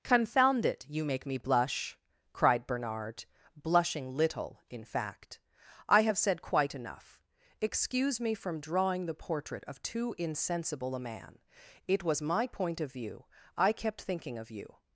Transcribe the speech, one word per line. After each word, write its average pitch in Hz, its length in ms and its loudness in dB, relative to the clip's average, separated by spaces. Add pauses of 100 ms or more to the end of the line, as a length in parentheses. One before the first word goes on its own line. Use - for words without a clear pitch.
"Confound 254 600 4
it, 120 240 0
you 151 160 -2
make 135 200 -2
me 135 120 -2
blush!" 127 600 0 (340)
cried 123 340 4
Bernard, 113 580 -4 (300)
blushing 160 540 2
little 131 500 -2 (100)
in 117 140 -10
fact. - 560 -6 (480)
"I 208 140 8
have 220 160 2
said 185 240 2
quite 147 340 2
enough; - 480 -10 (380)
excuse 254 580 0
me 226 140 0
from 170 260 -4
drawing 185 460 0
the 165 80 -4
portrait 147 520 -4
of - 160 -12
too 240 360 -4
insensible 156 760 -2
a 127 40 -4
man. 117 400 -10 (480)
It 185 160 2
was 160 180 2
my 175 260 0
point 170 340 -2
of 139 100 -2
view; 107 340 -8 (320)
I 196 140 4
kept 220 300 -4
thinking 160 360 -4
of 113 140 -10
you." - 260 -10 (180)